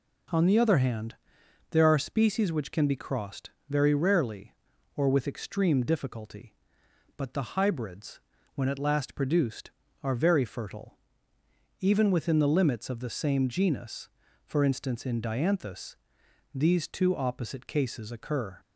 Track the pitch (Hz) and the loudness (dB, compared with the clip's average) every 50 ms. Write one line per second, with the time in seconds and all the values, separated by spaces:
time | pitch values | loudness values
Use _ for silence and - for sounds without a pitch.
0 | _ _ _ _ _ - - 160 170 185 202 220 240 214 190 139 127 127 117 110 | _ _ _ _ _ -2 2 2 4 4 4 4 4 4 4 4 2 0 0 -4
1 | 110 113 - _ _ _ _ _ _ _ _ _ _ _ - 160 160 156 156 147 | -6 -8 -10 _ _ _ _ _ _ _ _ _ _ _ 2 4 6 6 6 4
2 | - - _ 214 220 214 - - 214 175 160 156 139 - - 165 147 143 139 - | 0 -2 _ 2 2 2 2 0 0 0 0 -2 -4 -2 0 0 2 2 0 -2
3 | - - 139 117 104 98 - - - - _ _ _ - 139 143 143 147 147 143 | -4 -6 -4 -4 -4 -6 -10 -16 -18 -20 _ _ _ -4 0 2 4 4 4 2
4 | 160 190 202 180 135 113 107 95 90 - _ _ _ _ _ _ _ _ _ - | 2 2 2 2 2 0 -4 -8 -12 -18 _ _ _ _ _ _ _ _ _ 0
5 | 143 135 131 139 - 147 - - - - - 196 196 180 147 131 120 120 160 - | 2 2 2 2 0 -2 -8 -8 -14 -6 -2 0 2 4 4 2 2 0 -2 -2
6 | - 127 - 113 107 - - 101 - 110 _ _ _ _ _ _ _ _ _ _ | -2 -8 -8 -10 -12 -12 -14 -16 -16 -16 _ _ _ _ _ _ _ _ _ _
7 | _ _ _ - 139 123 _ 147 123 - - 190 196 208 180 135 117 98 90 101 | _ _ _ -8 -8 -4 _ -6 -6 -4 -2 0 0 2 0 -2 -6 -8 -8 -12
8 | - - - - _ _ _ _ _ _ _ - 135 131 139 135 143 147 147 151 | -16 -18 -20 -20 _ _ _ _ _ _ _ -2 -2 -2 -2 -2 0 0 0 0
9 | 131 - - - 139 131 156 175 143 113 - - - - _ _ _ _ _ _ | -2 -6 -4 -4 -2 2 2 2 2 0 -4 -10 -18 -20 _ _ _ _ _ _
10 | - 135 131 117 139 175 175 147 123 - - 127 110 98 - 104 - - _ _ | -4 -2 0 2 2 4 4 2 0 -2 -4 -8 -8 -8 -10 -12 -14 -16 _ _
11 | _ _ _ _ _ _ _ _ _ _ _ _ _ _ _ _ 185 190 208 196 | _ _ _ _ _ _ _ _ _ _ _ _ _ _ _ _ 0 2 4 4
12 | 220 202 185 165 - 170 160 156 147 143 151 180 190 151 123 110 - - 123 117 | 4 4 2 2 2 2 2 4 4 4 4 4 4 2 2 0 -6 -8 -8 -6
13 | 127 117 - - - 147 139 135 131 127 117 175 196 190 139 92 104 110 - - | -6 -8 -6 -4 -2 0 2 2 0 0 0 0 0 0 0 -2 -6 -12 -14 -14
14 | - _ _ _ _ _ _ _ _ _ - 147 143 139 131 - - 135 123 - | -16 _ _ _ _ _ _ _ _ _ 0 2 2 2 0 -2 -4 -6 -6 -4
15 | - 131 120 117 107 113 110 123 156 190 202 190 - 101 90 - - - - _ | -4 -4 -4 -2 -2 -2 -2 -2 0 0 -2 -2 -4 -10 -10 -10 -14 -16 -18 _
16 | _ _ _ _ _ _ _ _ _ _ - 131 143 170 180 175 - - - - | _ _ _ _ _ _ _ _ _ _ -4 0 2 2 2 2 -2 -6 -4 -2
17 | 185 180 180 - 135 127 - - 123 - - 127 - - - 151 135 123 - - | 0 0 0 0 -2 -4 -4 -4 -8 -8 -8 -12 -12 -4 -2 -2 -2 -2 -6 -10
18 | 113 107 120 - - - 151 139 113 95 - - _ _ _ | -10 -10 -12 -12 -6 -4 -4 -4 -4 -6 -10 -16 _ _ _